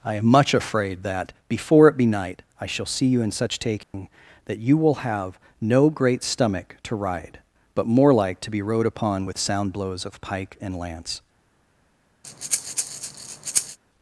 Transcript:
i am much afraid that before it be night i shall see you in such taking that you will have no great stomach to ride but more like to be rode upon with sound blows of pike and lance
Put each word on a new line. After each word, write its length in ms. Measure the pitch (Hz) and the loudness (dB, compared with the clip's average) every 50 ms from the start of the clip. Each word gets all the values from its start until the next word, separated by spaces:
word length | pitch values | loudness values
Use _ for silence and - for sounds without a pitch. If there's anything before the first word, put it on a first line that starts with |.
| - | -4
i 120 | 110 110 | -4 -4
am 100 | 104 110 | 0 4
much 300 | 113 127 143 139 - - | 6 6 6 6 4 0
afraid 480 | 117 - - - 107 101 98 92 90 95 | 0 -2 -2 -4 -2 -2 -4 -6 -8 -6
that 280 | 98 95 92 85 - - _ _ _ | -6 -4 -4 -6 -8 -14 _ _ _
before 400 | 120 113 - - 165 151 156 151 | -8 -8 0 4 8 8 8 8
it 80 | 143 | 8
be 80 | 131 123 | 6 2
night 380 | 113 107 101 92 90 92 - _ _ _ _ | 2 2 0 -4 -8 -10 -14 _ _ _ _
i 60 | - | -12
shall 180 | 95 - - 98 | -10 -8 -8 -8
see 220 | - - - 131 | -8 -2 0 2
you 140 | 131 127 120 | 2 2 2
in 120 | 113 104 - | 0 -2 -2
such 260 | - 120 110 - - | -4 -4 -6 -6 -6
taking 480 | - 120 107 101 - _ - 98 95 - _ _ - - - _ _ | -4 -4 -4 -4 -8 _ -14 -14 -14 -14 _ _ -20 -20 -20 _ _
that 120 | - 104 | -10 -10
you 200 | 107 113 127 147 | -4 2 2 4
will 180 | 160 160 156 135 | 4 4 2 2
have 420 | - - 127 107 101 95 92 95 _ _ _ _ _ | 2 -2 -4 -4 -4 -6 -8 -10 _ _ _ _ _
no 280 | 113 107 120 131 143 156 | 0 4 4 6 6 4
great 340 | 151 - 131 123 127 - - | 2 2 0 0 0 0 -4
stomach 540 | - - - 127 107 98 87 - _ - _ - | -8 -2 0 0 0 0 -4 -8 _ -20 _ -8
to 100 | - 123 | -8 -6
ride 440 | 104 101 95 90 85 - - - - _ _ _ _ _ _ _ | -4 -4 -4 -4 -6 -8 -14 -20 -20 _ _ _ _ _ _ _
but 100 | - 107 | -4 0
more 280 | 117 113 131 139 147 135 | 2 4 6 8 8 6
like 260 | 110 98 92 90 _ | 6 4 0 -2 _
to 100 | - - | -10 -8
be 100 | 107 104 | -6 -6
rode 260 | 98 104 113 113 113 | -4 -2 -2 0 0
upon 400 | 113 - - 117 107 98 95 98 | -2 -2 -2 -2 -2 -2 -2 -4
with 140 | 95 92 - | -6 -6 -6
sound 340 | - - 101 101 101 98 | -4 -2 -2 -2 -2 -4
blows 320 | 87 101 98 95 92 90 - | -4 -6 -6 -6 -8 -8 -10
of 160 | 101 - - | -14 -14 -14
pike 380 | - - 101 95 98 - - _ | -10 -8 -8 -8 -8 -10 -14 _
and 160 | 117 98 95 | -10 -10 -8
lance 460 | 85 87 87 82 82 82 - - - _ _ _ _ _ _ _ _ _ _ _ _ _ _ _ _ _ _ _ _ _ - - - - - - - - - - - - - - - - - - - - - - - - - - - - - - _ _ _ _ _ | -8 -8 -10 -12 -12 -12 -12 -12 -14 _ _ _ _ _ _ _ _ _ _ _ _ _ _ _ _ _ _ _ _ _ -20 -20 -16 -6 -6 -6 -6 -6 -8 -8 -8 -8 -8 -12 -16 -16 -16 -16 -18 -18 -18 -20 -14 -14 -4 -4 -4 -4 -4 -18 _ _ _ _ _